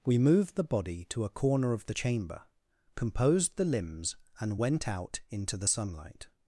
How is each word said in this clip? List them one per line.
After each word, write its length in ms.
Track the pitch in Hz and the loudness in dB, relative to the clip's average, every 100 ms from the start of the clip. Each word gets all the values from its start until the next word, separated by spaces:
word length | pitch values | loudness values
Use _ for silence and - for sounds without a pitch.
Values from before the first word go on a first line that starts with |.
We 140 | - 120 | 4 6
moved 380 | 135 185 190 | 6 6 4
the 80 | - | -2
body 420 | 160 113 90 87 | 0 0 -2 -8
to 180 | 90 120 | -6 -4
a 60 | 104 | -4
corner 440 | - 135 135 127 | 0 0 2 2
of 120 | 113 | 0
the 80 | - | -2
chamber, 540 | 107 123 120 87 82 - _ _ _ _ | -4 0 -2 -4 -10 -16 _ _ _ _
composed 640 | - 120 - 131 180 175 - | -4 -2 2 4 4 0 -2
the 80 | |
limbs 520 | 180 123 85 80 85 - - - | 0 0 -2 -6 -8 -10 -20 -8
and 200 | 107 101 | -4 -2
went 300 | 120 156 - | 0 0 -2
out 340 | 95 90 - - | -6 -6 -10 -8
into 280 | 104 98 98 | -8 -6 -4
the 120 | 98 | -2
sunlight. 600 | - 101 80 80 - - _ | -2 -4 -8 -14 -18 -20 _